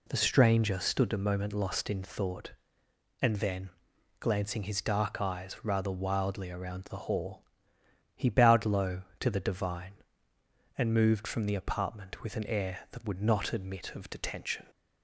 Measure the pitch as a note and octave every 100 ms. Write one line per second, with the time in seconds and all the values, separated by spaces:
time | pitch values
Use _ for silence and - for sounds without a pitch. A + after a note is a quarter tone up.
0 | _ A#2 - - A#2 A2+ G#2+ F#2 - -
1 | A2 G2 G2+ G2+ G#2 G#2 G2 - - G2
2 | F#2 - F#2+ F2+ - - _ _ _ _
3 | _ _ B2 G#2+ G#2 F#2 F#2+ _ _ _
4 | _ _ - G#2 G2+ A2 F#2+ G2+ - G#2
5 | G2+ - G2 F2+ F#2+ - G#2+ G2 F#2+ F#2
6 | F#2+ G2 F#2+ G2 F2+ F2+ F2+ F#2 - G2
7 | - G2 F2+ - _ _ _ _ _ _
8 | _ _ B2 A2 A#2+ A#2 G#2+ G2+ F#2+ F#2
9 | - - B2+ G2+ F#2 F#2 F#2 F2 F2+ G2+
10 | _ _ _ _ _ _ _ - A#2 A2+
11 | A2 A2 - - G#2 G2 - - F#2+ G#2+
12 | F#2+ - G#2+ A2 - G#2+ F#2+ F#2 - -
13 | G#2+ F#2 G#2+ G#2+ - A2+ F#2+ F#2+ - -
14 | - - - F2+ - - - _ _ _